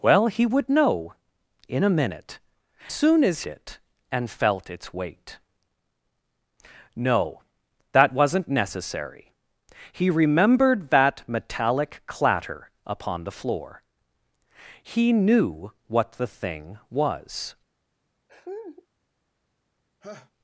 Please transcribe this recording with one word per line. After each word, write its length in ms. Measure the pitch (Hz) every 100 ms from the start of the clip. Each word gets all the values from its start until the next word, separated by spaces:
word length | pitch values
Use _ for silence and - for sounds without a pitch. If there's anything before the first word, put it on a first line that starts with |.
Well, 260 | 110 165 220
he 180 | - 233
would 200 | 262 -
know 460 | 285 269 90 82 - _ _ _ _ -
in 160 | 127
a 120 | 202
minute 440 | 165 117 78 - - _ _ _ _ -
soon 340 | - 302 320
as 180 | 247 160 -
it 320 | 73 - - _ _ _
and 180 | 127 120
felt 400 | - 113 98 -
its 220 | 87 -
weight. 460 | 90 90 - - - _ _ _ _ _ _ _ _ _ _ _ _ - - _
No, 480 | - 123 117 80 - _ _ _ _ _
that 220 | 131 143
wasn't 360 | 127 143 180 170
necessary, 840 | 135 98 92 - 82 71 - _ _ _ _ _ - -
he 180 | - 185
remembered 800 | 160 156 151 214 254 262 247 151
that 320 | 143 135 - -
metallic 760 | 117 - - 113 131 151 - -
clatter 640 | - 139 92 - 73 - _
upon 400 | - 101 - 87
the 120 | 85 -
floor. 460 | 127 92 67 - _ _ _ _ _ _ _ - - -
He 300 | - 233 233
knew 600 | 226 196 233 117 78 98 _ _
what 260 | 113 107
the 140 | - 123
thing 520 | - 98 80 78 107 _
was. 680 | 123 147 76 - - - - _ _ _ _ _ _ _ _ 349 403 415 302 _ _ _ _ _ _ _ _ _ _ _ _ 196 180 _ _